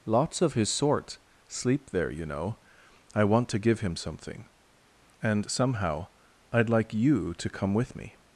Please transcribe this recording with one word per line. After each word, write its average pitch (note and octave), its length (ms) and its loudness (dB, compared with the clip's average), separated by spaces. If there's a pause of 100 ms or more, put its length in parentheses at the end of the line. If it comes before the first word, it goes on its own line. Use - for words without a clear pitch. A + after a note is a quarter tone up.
Lots A#2 360 0
of D#3+ 140 2
his G#2+ 160 2
sort - 480 0 (280)
sleep - 440 -2
there, E2 180 0
you E2 160 -8
know. D#2 320 -6 (560)
I G#2+ 100 2
want A2 260 4
to A2 100 -2
give A2 220 2
him F2 140 -4
something. - 540 -12 (720)
And, G#2 300 0
somehow, G2 560 0 (440)
I'd A#2 180 2
like A2+ 240 2
you A2 420 2
to - 140 -6
come G2 240 -2
with A#2+ 220 -2
me. - 200 -14 (200)